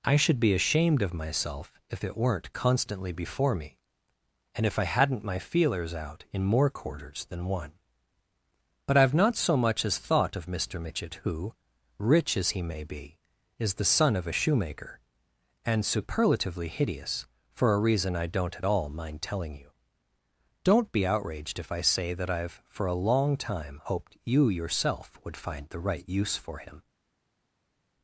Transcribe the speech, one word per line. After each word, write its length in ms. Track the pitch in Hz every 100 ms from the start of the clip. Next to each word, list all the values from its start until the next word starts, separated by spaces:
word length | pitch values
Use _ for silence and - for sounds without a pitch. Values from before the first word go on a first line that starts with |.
I 120 | -
should 240 | 147 - 127
be 160 | 113
ashamed 480 | 92 - 156 170 143
of 100 | 95
myself 680 | 82 78 - - 73 - _ _
if 120 | -
it 140 | 98 -
weren't 360 | 123 95 -
constantly 580 | - 127 127 - 98 92
before 420 | 85 85 - 139
me 240 | 95 73 _ _ _ _ _ _ _ _
and 120 | -
if 120 | 110 -
I 60 |
hadn't 400 | 98 117 139 120
my 160 | 107 92
feelers 540 | - 175 156 92 82
out 320 | 82 76 80 -
in 100 | 98
more 260 | 95 117 143
quarters 560 | - 78 73 76 - -
than 160 | 87
one. 280 | 90 95 78 _ _ _ _ _ _ _ _ _ _ _
But 120 | - 139
I've 160 | 131
not 240 | 147 214 -
so 180 | -
much 300 | 143 117 110
as 120 | 104 -
thought 380 | - 156 90
of 120 | 92 90
Mister 300 | 90 - 85
Mitchett 420 | 80 - 85 -
who, 300 | - 80 98 - _ _ _ -
rich 380 | 104 165 -
as 140 | - 90
he 120 | 95
may 220 | 85 78
be, 340 | 76 73 73 _ _ _ _ _
is 160 | 110
the 100 | -
son 300 | 98 - 151
of 100 | 98
a 80 | 87
shoemaker 680 | - - 139 80 - - - _ _ _ _ _ _ -
and 200 | 110 104
superlatively 840 | 110 - - 226 - 95 85 85
hideous 580 | - 143 69 - - - _ _
for 220 | - 120
a 60 | 104
reason 360 | 113 107 92 87
I 100 | 85
don't 300 | 95 87 -
at 80 |
all 240 | 95 101 76
mind 340 | 76 80 76
telling 340 | - 101 80 71
you. 160 | 67 _ _ _ _ _ _ _ _ _
Don't 300 | - 220 226
be 120 | 107 92
outraged 540 | 107 85 78 78 -
if 140 | 85
I 80 | 85
say 320 | 82 - 87
that 160 | 90 90
I've 320 | 85 85 - _
for 200 | - 95
a 160 | 90
long 340 | 98 131 143 143
time 460 | - 90 73 73
hoped 340 | - 90 - _
you 240 | - 135 131
yourself 720 | 87 82 - 151 113 - - 90
would 120 | 82
find 300 | - 76 71
the 100 | 85
right 280 | 95 80 -
use 300 | 95 104 -
for 220 | - 73
him." 240 | - 73 _ _ _ _ _ _ _ _ _ _ _ _